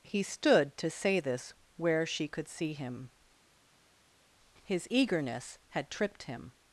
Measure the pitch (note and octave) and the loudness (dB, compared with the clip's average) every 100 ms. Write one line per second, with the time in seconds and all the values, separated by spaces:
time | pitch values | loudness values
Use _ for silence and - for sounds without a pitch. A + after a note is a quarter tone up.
0 | - G3+ F#3+ - D#4 G#3+ C#3+ - E3 - | -2 -2 -2 0 6 6 6 -2 -6 0
1 | G3+ F#3+ C#3 B2 - - - - E3+ D#3+ | 2 2 0 -4 -6 -20 -20 -2 2 2
2 | D#3+ - D3+ - D3+ - D#3 C#3+ B2+ A#2+ | 0 -2 -4 -4 -8 -6 -6 -4 -8 -8
3 | B2+ _ _ _ _ _ _ _ _ _ | -14 _ _ _ _ _ _ _ _ _
4 | _ _ _ _ _ - - F3+ - A#3+ | _ _ _ _ _ -20 -4 -4 2 2
5 | C4 F3 C3+ A#2+ - - _ D#3+ C3+ - | 4 2 0 -6 -10 -18 _ -6 -6 -4
6 | G#3 - - B2+ B2+ _ _ | -4 -4 -12 -12 -12 _ _